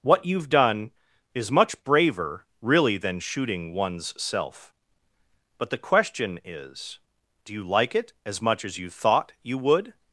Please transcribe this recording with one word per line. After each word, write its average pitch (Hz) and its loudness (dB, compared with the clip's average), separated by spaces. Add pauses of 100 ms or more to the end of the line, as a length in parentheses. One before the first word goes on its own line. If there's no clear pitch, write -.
What 143 4
you've 175 -4
done 110 4 (460)
is 110 -6
much 170 4
braver 104 0 (120)
really 123 2
than 90 -4
shooting 90 -6
one's 90 -6
self. - -8 (840)
But - -8
the 131 -6
question 120 0
is 71 -14 (460)
do 107 -14
you 104 -8
like 110 2
it 233 -2 (120)
as 101 -8
much 113 0
as 95 -10
you 90 -10
thought 110 2 (100)
you 127 -6
would?" 156 2 (200)